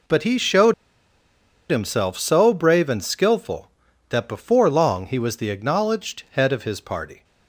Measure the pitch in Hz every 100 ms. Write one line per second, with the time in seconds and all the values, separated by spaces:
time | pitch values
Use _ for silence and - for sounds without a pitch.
0 | _ 160 220 247 - 190 226 220 _ _
1 | _ _ _ _ _ _ - 113 101 113
2 | 95 92 - 160 226 185 160 175 151 110
3 | - - 196 226 - 73 - _ _ _
4 | _ 120 - 113 - 247 196 143 160 92
5 | 92 131 117 - 107 101 117 180 214 220
6 | - - - - 135 131 110 101 - 90
7 | 73 - _ _